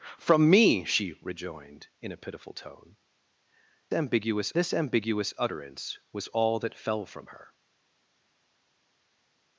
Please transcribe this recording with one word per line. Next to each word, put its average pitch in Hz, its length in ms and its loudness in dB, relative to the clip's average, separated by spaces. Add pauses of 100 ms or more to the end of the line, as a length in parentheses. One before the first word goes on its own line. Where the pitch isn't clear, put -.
(180)
"From 156 320 6
me," 170 340 6
she 90 380 -2
rejoined, 80 680 -10 (140)
in 107 100 -8
a 87 60 -10
pitiful - 360 -12
tone; - 420 -16 (960)
ambiguous 113 640 0
this 170 180 2
ambiguous 110 680 0
utterance 73 580 -6 (140)
was 104 160 -8
all 113 320 0
that 110 180 -6
fell 110 260 -4
from - 240 -14
her. - 240 -20 (2000)